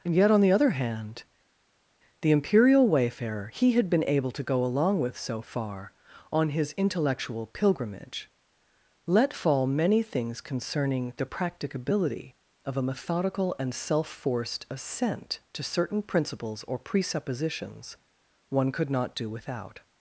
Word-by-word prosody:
And 175 -2 -1
yet, 200 +4 +7
on 210 -1 +7
the 195 -2 +7
other 265 +8 +6
hand, 115 - -5 1.0
the 155 - +4
imperial 230 - +7
wayfarer, 120 - 0
he 250 - +4
had 235 -6 +3
been 170 -2 +3
able 140 -3 +1
to 140 - -6
go 130 -1 +1
along 150 +11 +2
with 125 0 -2
so 115 -3 -5
far 105 -4 -8 0.4
on 160 0 +2
his 150 0 -2
intellectual 140 - -1
pilgrimage, 125 - -2 0.8
let 220 +12 +4
fall 140 -5 +2
many 170 +12 +3
things 120 - -4
concerning 130 -2 -3
the 135 - -2
practicability 145 0 -3 0.3
of 135 -2 -5
a 135 - 0
methodical 175 +8 -2
and 130 -2 -3
self 155 +4 -1
forced 120 -6 -3
assent 135 - -4
to - - -7
certain 195 +4 -1
principles 145 - -3
or 130 - -5
presuppositions 160 - -4 0.5
"one 135 0 +2
could 160 +2 -2
not 125 -2 -2
do 115 -3 -4
without." 110 0 -10
140 Hz, 140 wpm, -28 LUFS, 125-180 Hz, 1.0 s, yet